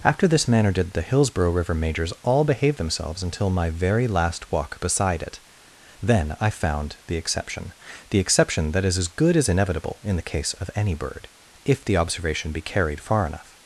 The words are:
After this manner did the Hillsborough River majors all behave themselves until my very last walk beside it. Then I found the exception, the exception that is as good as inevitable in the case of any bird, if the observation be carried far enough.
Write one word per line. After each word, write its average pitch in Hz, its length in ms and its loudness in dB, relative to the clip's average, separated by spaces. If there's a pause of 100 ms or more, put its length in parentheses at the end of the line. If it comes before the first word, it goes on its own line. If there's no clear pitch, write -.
After 147 240 4
this 160 200 4
manner 110 240 4
did 87 220 -2
the 82 100 -2
Hillsborough 123 480 2
River 85 240 0
majors 80 360 -2 (120)
all 131 200 2
behave 143 340 0
themselves 80 440 -6
until 92 300 -2
my 87 180 2
very 92 380 0
last 85 440 -2
walk 78 280 -2
beside 90 420 0
it. - 180 -12 (640)
Then 90 400 2
I 107 80 2
found 76 560 -2
the 85 120 -4
exception, - 560 -6 (360)
the - 80 2
exception 92 540 2
that 92 140 0
is 92 120 2
as 90 100 -2
good 170 300 2
as 143 100 2
inevitable 95 560 0
in 101 120 -2
the 82 80 -2
case - 300 -4
of - 220 -8
any 104 200 0
bird, 71 320 -8 (380)
if 139 200 0
the 101 120 2
observation 82 540 -2
be 78 100 -6
carried 76 380 -2
far 107 280 0
enough. - 380 -12